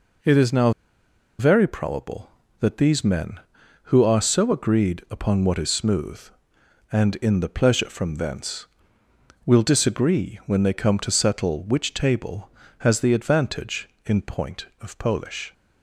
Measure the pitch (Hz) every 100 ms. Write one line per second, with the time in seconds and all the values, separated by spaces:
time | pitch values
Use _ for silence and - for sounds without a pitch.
0 | _ _ - 143 123 127 120 - _ _
1 | _ _ _ - 135 208 202 - - 71
2 | - - - _ _ _ 110 - 143 147
3 | 104 87 80 - _ _ _ _ - 127
4 | 110 110 - - 233 - - 110 98 85
5 | - - - 98 95 87 78 - 110 92
6 | 53 - - _ _ _ _ _ _ 107
7 | 107 98 110 98 85 - 127 117 - -
8 | 90 73 80 65 - - - _ _ _
9 | _ _ _ _ - 120 113 143 127 110
10 | 123 123 90 104 - 98 98 95 110 101
11 | - - 110 - 92 76 95 139 - -
12 | 135 123 - 95 - _ - _ 120 110
13 | 123 117 - 156 131 - 113 - - _
14 | - 104 - - 71 87 - _ - -
15 | 117 101 - - - _ _ _